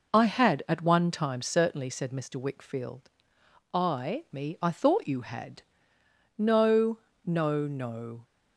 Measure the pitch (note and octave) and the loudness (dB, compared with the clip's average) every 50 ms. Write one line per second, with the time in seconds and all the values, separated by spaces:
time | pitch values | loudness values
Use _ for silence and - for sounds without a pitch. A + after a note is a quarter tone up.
0 | _ _ - G#3+ A#3 G#3 - - B3+ G#3+ D3 C3+ - - E3 - E3 E3 E3+ F3 | _ _ 4 4 4 4 4 4 4 4 4 2 0 -2 -2 0 4 4 4 4
1 | F3 F3 - - D#3+ C#3 B2+ B2 B2 - - F3 E3+ - - D#3 B2+ C3 - - | 4 0 0 -2 -4 -4 -4 -6 -8 0 2 2 2 2 0 -4 -8 -8 -6 -6
2 | D3 B2 C3 C3+ B2 - - C3 B2+ C#3 - - - - - C3 B2 - B2 C3 | -6 -6 -6 -8 -10 -8 -10 -6 -6 -6 -8 -8 -14 -8 -8 -8 -8 -8 -12 -14
3 | _ _ _ _ _ _ _ _ _ _ _ _ _ _ - F3+ F3+ F3 D3+ B2 | _ _ _ _ _ _ _ _ _ _ _ _ _ _ -2 0 0 0 -2 -2
4 | B2+ D3 G#3 D4+ - _ - C#3 C#3+ D3 F3+ - E3+ E3+ D#3+ - - C#4 F4 - | -4 -6 -6 -6 -8 _ -10 -6 -6 -6 -4 -2 -2 -2 -2 2 4 4 4 4
5 | - - C3+ B2 A2 - B2+ A#2 A2+ C3+ B2+ - _ _ _ _ _ _ _ _ | 0 -2 -4 -4 -4 -8 -10 -10 -10 -12 -16 -20 _ _ _ _ _ _ _ _
6 | _ _ _ _ _ _ _ - G#3 A3+ A3+ A3 A3 A3 A3 A3 A3+ A3+ A3+ - | _ _ _ _ _ _ _ -2 2 2 4 4 4 4 4 4 2 0 -2 -6
7 | _ _ _ _ _ F3+ E3 E3+ D#3+ D3+ D3 D3 D3 D3 C#3+ C3+ C3 A#2+ A2+ A2+ | _ _ _ _ _ -2 0 0 0 0 0 0 -2 -4 -6 -6 -6 -8 -8 -10
8 | A#2 A#2 A#2 A#2 A#2 _ _ _ _ _ _ | -10 -12 -12 -14 -18 _ _ _ _ _ _